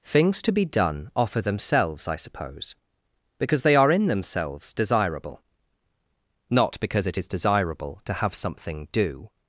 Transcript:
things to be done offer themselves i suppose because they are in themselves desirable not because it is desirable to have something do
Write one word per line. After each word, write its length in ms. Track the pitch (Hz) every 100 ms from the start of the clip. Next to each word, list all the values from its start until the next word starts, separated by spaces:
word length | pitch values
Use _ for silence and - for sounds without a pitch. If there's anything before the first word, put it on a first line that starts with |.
things 380 | - 147 175 202
to 100 | -
be 140 | 208
done 460 | 175 - 87 76 82
offer 260 | - 117 117
themselves 640 | 101 101 - 139 87 76 -
i 80 |
suppose 600 | 80 - - 69 71 - - _ _ _ _ _ _
because 220 | 127 143
they 140 | 156
are 160 | 143 139
in 160 | 180 208
themselves 680 | 101 92 - 78 71 -
desirable 680 | - 107 117 95 73 76 - _ _ _ _ _ _ _ _ _ _ _
not 300 | 123 113 -
because 280 | 104 110 92
it 120 | 95
is 100 | -
desirable 720 | 92 107 101 87 78 73 71 -
to 80 |
have 200 | 98 104
something 540 | - 95 - - 78 76
do 380 | 110 92 67 98 _